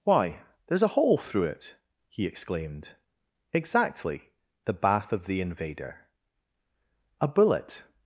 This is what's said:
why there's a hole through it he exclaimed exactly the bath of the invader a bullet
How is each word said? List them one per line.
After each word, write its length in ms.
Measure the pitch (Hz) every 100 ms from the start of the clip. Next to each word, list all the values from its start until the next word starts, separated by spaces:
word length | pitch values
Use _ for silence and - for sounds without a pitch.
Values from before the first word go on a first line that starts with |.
why 380 | - 175 90 - - _ _
there's 160 | 185
a 60 | 214
hole 280 | - 285 156
through 260 | - 104
it 340 | 82 - - - _ _ _
he 160 | -
exclaimed 720 | 90 - - 85 80 73 - - _ _ _ _ _
exactly 760 | 165 160 233 233 - 82 71 _ _ _ _
the 80 | -
bath 400 | 92 98 104 -
of 120 | 107
the 160 | 92 95
invader 680 | 90 82 80 76 65 - _ _ _ _ _ _ _ _ _ _ _ _
a 80 | 143
bullet 560 | 202 214 87 - - - _